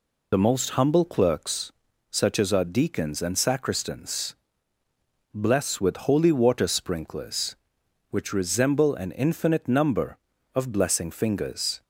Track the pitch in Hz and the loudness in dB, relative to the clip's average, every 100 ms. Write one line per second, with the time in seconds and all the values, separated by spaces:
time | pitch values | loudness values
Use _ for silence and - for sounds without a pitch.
0 | _ _ _ 95 107 131 - - 135 170 | _ _ _ 4 4 2 -2 2 4 4
1 | 170 - 90 76 - - - _ _ _ | 2 2 2 2 -4 -8 -8 _ _ _
2 | _ - 104 107 95 98 90 95 165 - | _ 0 0 2 2 2 0 0 0 -2
3 | 78 76 87 92 - 131 - 95 - 67 | -4 -4 -4 0 0 0 -2 -4 -6 -10
4 | - - - - _ _ _ _ _ _ | -8 -8 -8 -12 _ _ _ _ _ _
5 | _ _ _ 107 104 135 - - 92 - | _ _ _ -4 0 0 0 0 -2 0
6 | - 147 170 143 117 123 95 - - 82 | 0 4 4 4 2 2 -2 -2 -4 -6
7 | 76 78 62 - - - _ _ _ _ | -6 -10 -8 -8 -8 -10 _ _ _ _
8 | _ 101 - 101 87 95 131 143 151 - | _ -6 -2 -4 0 2 2 4 2 0
9 | 92 - 139 165 165 160 - 131 156 92 | -6 -2 -2 0 0 0 2 2 2 0
10 | 67 - _ _ _ 131 131 104 87 - | -2 -8 _ _ _ -4 -2 0 0 0
11 | 82 - 113 101 69 60 - - | -4 -2 -2 0 -4 -4 -6 -6